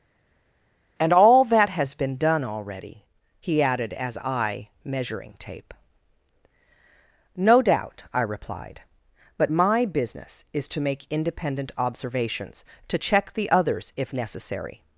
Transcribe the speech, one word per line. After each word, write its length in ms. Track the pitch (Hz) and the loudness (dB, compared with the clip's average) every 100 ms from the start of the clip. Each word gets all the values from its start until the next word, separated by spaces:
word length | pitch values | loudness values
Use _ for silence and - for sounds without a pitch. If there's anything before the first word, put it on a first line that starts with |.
| _ _ _ _ _ _ _ _ _ _ | _ _ _ _ _ _ _ _ _ _
And 140 | 160 | 4
all 300 | 175 208 254 247 | 8 8 8 6
that 240 | 226 202 | 4 4
has 240 | 175 139 | 0 -4
been 240 | - 135 131 | -2 -4 0
done 260 | 156 160 | 0 0
already," 640 | 123 107 101 95 95 95 _ _ _ _ | -2 -6 -8 -10 -12 -18 _ _ _ _
he 220 | - 151 | -2 2
added 320 | 139 123 113 | 2 0 -4
as 240 | - 127 - | -6 -8 -6
I 520 | 131 131 107 107 110 _ | -6 -2 -4 -4 -12 _
measuring 500 | 139 131 123 110 117 | -8 -6 -6 -8 -12
tape. 420 | - - 87 _ - _ _ _ _ _ _ _ _ _ _ _ _ _ _ _ - | -16 -14 -14 _ -20 _ _ _ _ _ _ _ _ _ _ _ _ _ _ _ 0
"No 260 | 196 247 | 6 6
doubt," 440 | 214 143 107 - - | 6 0 -2 -16 -4
I 80 | 123 | -2
replied; 600 | 110 104 - 92 107 - _ _ _ _ _ - | -2 -4 -8 -10 -12 -18 _ _ _ _ _ -2
"but 140 | 151 | 0
my 360 | 160 190 226 | 2 2 2
business 600 | 240 151 120 - - - - | 0 -2 -4 -6 -12 -12 -8
is 160 | 147 - | -6 -4
to 120 | 156 | -4
make 300 | 143 139 - | -4 -4 -6
independent 600 | 151 160 - 151 139 135 - | -4 -4 -4 -6 -4 -6 -4
observations, 840 | 123 113 127 123 117 - 98 - - - - | -4 -4 -4 -4 -4 -4 -8 -12 -16 -20 -6
to 100 | 165 | -4
check 380 | - 202 - | 2 2 0
the 160 | - 202 | -6 2
others, 420 | 180 156 95 - - | 2 2 -2 -6 -6
if 180 | 131 | -6
necessary." 720 | 127 110 - - 95 87 - _ | -4 -4 -4 -4 -6 -8 -14 _